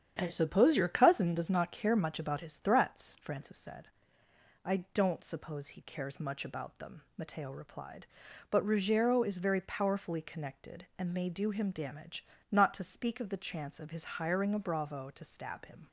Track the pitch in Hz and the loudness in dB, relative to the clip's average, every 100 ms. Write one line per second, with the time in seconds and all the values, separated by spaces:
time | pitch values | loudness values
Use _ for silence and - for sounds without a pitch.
0 | _ - 175 - 160 190 285 277 175 - | _ -4 -2 0 2 6 6 6 2 8
1 | 277 349 170 170 165 185 175 - 208 233 | 8 8 2 0 0 0 0 0 2 2
2 | 160 - 147 147 160 - - 240 - - | 2 -4 -4 -4 -6 -4 4 4 4 -4
3 | - - - 139 - - - - - _ | -16 -12 -8 -8 -8 -10 -10 -14 -18 _
4 | _ _ _ _ _ _ - 190 175 - | _ _ _ _ _ _ -2 -2 0 2
5 | 190 165 - 160 - 151 143 - - - | 2 0 -6 -8 -6 -8 -8 -14 -12 -6
6 | 139 - 147 139 135 127 127 - 135 156 | -6 -4 -6 -6 -8 -8 -10 -10 -14 -14
7 | _ - 160 - 135 139 151 - 139 - | _ -10 -8 -6 -8 -10 -10 -12 -12 -14
8 | - - - - - 208 202 214 190 220 | -18 -20 -20 -20 0 2 4 2 4 4
9 | 240 247 202 180 196 190 - - 196 196 | 6 4 2 0 0 0 -2 0 0 0
10 | - 165 - 160 143 - - - 180 - | -2 -6 -4 -6 -8 -8 -14 -14 -14 -6
11 | 180 180 180 175 214 202 202 185 143 147 | -4 -2 -2 0 -2 0 -2 -2 -6 -8
12 | - - - - _ 196 196 - 185 - | -12 -12 -12 -20 _ 6 6 4 -8 -4
13 | 240 226 202 190 - 165 147 - 156 160 | -4 -4 -6 -6 -6 -6 -8 -8 -8 -8
14 | - - 165 185 202 208 196 160 147 139 | -8 -4 0 2 2 0 0 0 -2 -4
15 | 135 - 160 - 127 - - - 160 | -8 -10 -14 -10 -10 -10 -12 -18 -18